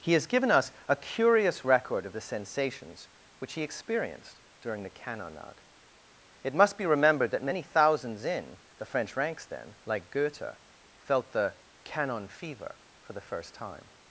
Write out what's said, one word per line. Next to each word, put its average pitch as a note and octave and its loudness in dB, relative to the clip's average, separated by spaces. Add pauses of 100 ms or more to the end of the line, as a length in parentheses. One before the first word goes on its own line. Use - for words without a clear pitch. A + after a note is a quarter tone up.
He E3+ 4
has D3+ 6
given B3 2
us D3 6 (160)
a C#3 4
curious A3+ 2
record B2 4
of F#2 -10
the G#2+ -6
sensations G#2+ -6 (300)
which - -10
he D#3+ -6
experienced D3+ -6 (200)
during A2 -6
the F#2+ -8
cannonade. F#2 -12 (800)
It C3+ -4
must G3 4
be F3+ -4
remembered D3 4
that - -2
many E3+ -4
thousands C3+ 2
in, G#2 -6 (220)
the A2 -8
French A2+ -4
ranks D#3 -4
then, A2 -14 (100)
like G#2+ -4
Goethe, - -4 (380)
felt - 0
the G2+ 2 (300)
"cannon B2 -4
fever" - -12 (220)
for - -18
the G2 -10
first - -10
time. G2 -14 (180)